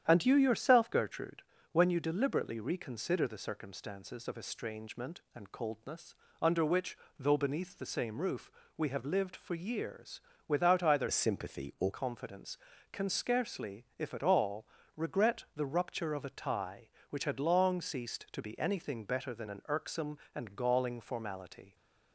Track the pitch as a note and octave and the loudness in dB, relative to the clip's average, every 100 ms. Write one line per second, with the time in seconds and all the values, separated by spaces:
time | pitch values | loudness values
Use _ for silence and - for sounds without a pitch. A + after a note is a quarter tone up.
0 | - E3 B3 C#4+ C4+ A#3 - B3 A3+ C3 | 6 6 6 6 6 4 8 8 8 0
1 | G#2+ - - - _ _ _ D#3+ F3+ F3 | 0 -6 -10 -10 _ _ _ 4 4 4
2 | D#3 F3 C4 E3 - A#2 A2 F#3 - A#2 | 0 0 2 0 0 -4 -4 -4 -6 -8
3 | - E3+ C3+ G#2+ - G#2 G2 - - G2 | -2 0 0 -2 -6 -8 -10 -10 -10 -10
4 | F#2 A#2+ A#2+ A#2+ - - A#2 A2 A2 - | -10 -8 -8 -8 -10 -8 -6 -6 -10 -8
5 | C3 F3 _ A#2 G2+ - A2+ A2 - D#3 | -8 -8 _ -16 -14 -6 -4 -4 -10 -12
6 | - - _ _ D#3+ E3+ D3+ F3+ F3+ - | -16 -20 _ _ 2 4 4 2 0 -12
7 | - - C3 D3 C#3 D3 F3+ - B2+ - | -20 -2 2 4 2 -2 -6 -8 -6 -4
8 | A#2 A2 F3+ A#2+ - - - - D3+ C3 | -4 -2 -4 -4 -10 -20 -20 -4 -2 -2
9 | B2+ F#3+ F#3+ - - E3+ F#3 A#3+ A#2 - | 0 -2 -2 -8 -8 -6 -4 -4 -4 -8
10 | - - _ _ - C#3+ F3 F#3 E3+ D3 | -14 -16 _ _ 0 4 6 6 6 4
11 | A#2+ - A2+ G2 F2 - C#2 _ F#2+ - | 4 2 2 0 -4 -6 -8 _ -2 0
12 | B2+ A#2+ A#2+ G2+ - - - - _ - | -4 -4 -10 -10 -14 -14 -16 -20 _ -4
13 | G3 - - B3 A#3 - A2 G2+ - - | -2 -2 0 0 0 -6 -8 -8 -16 -6
14 | D#3 A#2+ D#3 E3+ G2+ G#2 - - _ - | -6 0 4 4 4 -4 -12 -20 _ -6
15 | D#3 F#3+ A3 A3 - - C#3 D#3+ F3+ - | -2 4 2 2 -12 -4 0 0 -2 -4
16 | D#3+ D3 C3 - C#3+ A2 F#2 G2 - _ | -2 -2 -4 -6 -2 -2 -2 -8 -16 _
17 | - C#3+ D3+ A#2+ D3+ F3+ F#3 F3+ - C3 | -8 -4 -2 0 4 4 4 2 -4 -6
18 | A#2 - - - G#2+ - F3 G3 - A#2 | -6 -8 -8 -8 -8 -2 -2 -2 -4 -6
19 | G2+ B2+ - A2 G#2+ G2+ - D3+ - - | -2 -4 -4 -6 -8 -8 -4 -4 -2 -4
20 | D3 D3 - D#3 A2+ G2+ B2 B2+ B2+ A#2+ | -4 -6 -10 -8 -8 -2 2 2 2 -6
21 | - A#2+ A2 F#2+ F2+ - G2 _ _ _ | -6 -6 -4 -8 -10 -14 -18 _ _ _
22 | _ | _